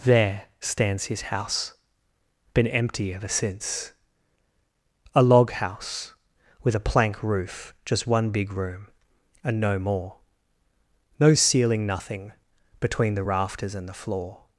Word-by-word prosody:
There 110 -6 +4
stands 100 -1 -1
his - - -5
house - - -3 0.8
been 120 - +5
empty 115 -5 -1
ever 100 +3 -9
since; 100 0 -2 1.2
a - - +7
log 125 -1 +8
house, - - -6 0.5
with 125 - +2
a 110 - 0
plank 110 -1 +1
roof 100 -4 -4
just - - -1
one 115 -2 +2
big 100 -2 -2
room, 95 +1 -7 0.6
and 115 -3 -1
no 100 -2 +1
more; 95 -1 -4 1.0
no 155 +1 +8
ceiling 115 -6 +5
nothing 100 +2 -6 0.5
between 110 -3 0
the 100 -1 -3
rafters 95 +1 -3
and 95 -1 -10
the - - -13
floor. 95 -4 -8
105 Hz, 130 wpm, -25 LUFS, 95-115 Hz, 1.2 s, log